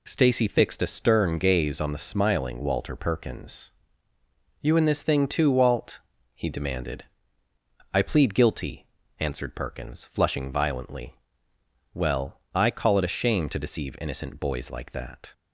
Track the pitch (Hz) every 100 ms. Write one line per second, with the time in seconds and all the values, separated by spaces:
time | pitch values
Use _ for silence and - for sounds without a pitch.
0 | - - 127 120 110 - 104 - 90 -
1 | - 110 92 82 92 90 76 71 76 73
2 | - 98 104 90 64 60 71 64 - 64
3 | 85 80 - 58 - - - _ _ _
4 | _ _ _ _ _ _ 147 165 156 143
5 | - 147 139 - 151 131 127 120 - -
6 | _ _ _ _ 85 71 71 64 62 -
7 | - _ _ _ _ _ _ _ _ 98
8 | - 156 127 98 120 - 76 - _ _
9 | _ _ 78 71 67 - 64 - 58 -
10 | - - 87 71 67 69 73 64 - 69
11 | 62 _ _ _ _ _ _ _ _ 95
12 | 82 67 69 _ _ 92 110 - 113 101
13 | 90 - 123 104 76 78 71 - 69 -
14 | 76 69 69 - 73 64 - 62 62 65
15 | 64 62 - _ _